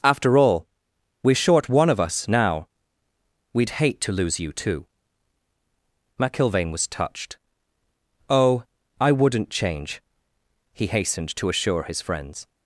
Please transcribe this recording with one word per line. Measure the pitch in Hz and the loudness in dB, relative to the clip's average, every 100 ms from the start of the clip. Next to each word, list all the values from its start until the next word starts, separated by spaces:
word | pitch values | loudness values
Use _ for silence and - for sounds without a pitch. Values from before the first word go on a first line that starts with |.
After | 139 143 127 135 | 2 2 4 6
all, | 135 85 - _ _ _ _ _ | 6 2 -4 _ _ _ _ _
we're | 131 | 2
short | 131 - 165 - | 2 4 4 4
one | 131 165 | 2 4
of | 107 | 2
us | 85 - - | 0 -2 0
now. | 117 104 78 - _ _ _ _ _ _ _ _ | 2 2 -2 -8 _ _ _ _ _ _ _ _
We'd | 120 120 | -2 -2
hate | - 151 - | 0 -2 -2
to | - | -6
lose | 95 87 - | -2 -2 -4
you, | 80 | -8
too." | - 110 78 - _ _ _ _ _ _ _ _ _ _ _ _ - | -6 -6 -6 -10 _ _ _ _ _ _ _ _ _ _ _ _ -6
McIlvaine | 131 - 127 95 82 | -4 0 0 0 -2
was | 80 - | -4 -8
touched. | - 87 - - - _ _ _ _ _ _ _ _ _ | -4 -6 -6 -16 -16 _ _ _ _ _ _ _ _ _
"Oh, | 135 131 123 - _ _ _ | 2 4 2 -6 _ _ _
I | 139 | 2
wouldn't | 139 135 120 - | 4 2 2 -4
change," | - 98 76 73 - _ _ _ _ _ _ _ | -4 -4 -4 -10 -14 _ _ _ _ _ _ _
he | - 104 | -8 -2
hastened | 110 92 - 80 | -2 -2 -4 -6
to | - 95 | -4 -2
assure | - 107 85 | -2 -2 -2
his | 78 82 | -4 -8
friends. | - 80 71 - - _ | -6 -6 -8 -16 -20 _